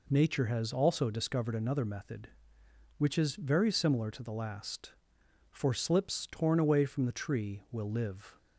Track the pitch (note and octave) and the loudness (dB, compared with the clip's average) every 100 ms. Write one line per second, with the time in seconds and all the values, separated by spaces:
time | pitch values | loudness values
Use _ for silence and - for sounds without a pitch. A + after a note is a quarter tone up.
0 | - C#3 D#3 - A2+ A#2 A2+ B2+ D3+ - | 0 2 2 2 0 0 -2 2 2 2
1 | B2 A2 - B2+ A2+ A2 A2+ C#3+ A2 G2+ | -2 -2 -2 -2 -2 -2 0 0 -2 -6
2 | - G#2+ A2 - - - - - - _ | -10 -14 -14 -20 -20 -20 -20 -20 -20 _
3 | D3 E3 D3+ - C#3 D#3 A3 - D#3+ B2+ | 0 2 0 -2 0 2 4 4 2 2
4 | A2 - A#2 A2 A2 G2+ - - - - | 0 -6 -8 -6 -6 -8 -10 -12 -14 -20
5 | _ _ _ _ _ - C#3 A#2+ - F3 | _ _ _ _ _ -2 0 0 2 2
6 | - - - - D#3+ E3 D3+ D3 C#3 - | 2 -10 -10 -2 2 4 4 4 2 0
7 | B2 - - C3 G#2 G2 - A#2 G#2 A2+ | -2 -2 -2 -2 -2 -8 -8 -6 -2 -2
8 | A2 F#2+ - - _ | -2 -6 -16 -20 _